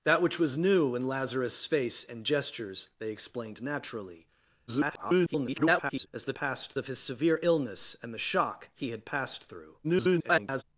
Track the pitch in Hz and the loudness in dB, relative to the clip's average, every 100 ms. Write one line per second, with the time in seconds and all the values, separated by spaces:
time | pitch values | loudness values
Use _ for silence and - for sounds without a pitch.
0 | 151 165 170 - 160 135 185 190 143 123 | 4 4 4 2 0 4 4 4 4 2
1 | 131 135 131 127 120 - - 151 123 - | -2 -2 -2 0 0 0 0 0 2 0
2 | - 120 110 143 135 - 104 95 - _ | -2 -6 0 0 0 -4 -6 -8 -10 _
3 | 110 107 - 123 110 104 127 147 - 113 | -8 -4 -6 -6 -8 -8 -4 -4 -6 -8
4 | 95 85 82 _ _ _ - 120 147 - | -10 -14 _ _ _ _ -4 0 -2 -4
5 | 101 180 170 156 123 135 156 170 143 131 | 2 4 4 0 -2 2 4 4 2 -4
6 | - 120 - 131 139 123 - 139 123 123 | -6 -6 -6 -4 -4 -4 -4 -6 -2 -2
7 | - 117 165 160 170 165 123 95 - - | -2 0 2 4 4 2 0 -2 -2 -4
8 | 120 110 - 190 131 - - - 135 113 | -10 -4 0 2 0 -4 -16 -8 -6 -6
9 | - 143 127 - - 90 78 - 156 180 | -4 -2 -2 -6 -12 -16 -16 -8 0 2
10 | 185 180 - 165 - 131 - | 4 2 4 0 2 -6 -6